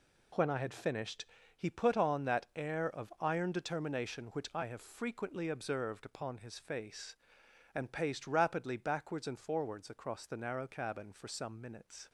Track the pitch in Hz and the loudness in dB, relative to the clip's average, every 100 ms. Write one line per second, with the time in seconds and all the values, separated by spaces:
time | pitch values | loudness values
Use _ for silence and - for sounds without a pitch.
0 | _ _ _ - 151 135 127 - 165 120 | _ _ _ 4 4 4 0 0 0 0
1 | 110 - - - - _ 175 - 240 226 | -2 -6 -12 -16 -20 _ -4 4 4 6
2 | 160 143 135 120 - - 151 156 160 - | 6 6 4 4 2 -4 -2 0 0 -2
3 | 113 - 156 165 180 175 - 165 151 131 | -8 0 2 4 2 0 0 0 2 0
4 | 120 - 117 143 - 160 120 120 - - | 0 -4 -4 -4 -4 -4 -4 -6 -10 -4
5 | 240 233 190 185 165 147 - 135 117 104 | -4 -2 -4 0 0 0 0 2 2 -2
6 | - - 139 120 117 - - 135 107 - | -10 -4 -4 -4 -8 -12 -4 -4 -4 -10
7 | - - _ - - - - 147 127 - | -12 -14 _ -20 -20 -20 -6 -4 -4 0
8 | 160 127 - 151 170 175 127 123 156 147 | 0 0 2 6 6 4 -2 -2 0 0
9 | - 160 - 123 - 156 135 104 - 113 | -2 -4 -4 -6 -2 0 0 -4 -8 -8
10 | - 110 - 113 120 127 131 - 117 104 | -4 -4 -6 -4 -2 -2 -4 -4 -2 -2
11 | 104 - 113 - 120 113 123 110 - - | -8 -10 -8 -6 -6 -6 -10 -12 -14 -16
12 | - | -14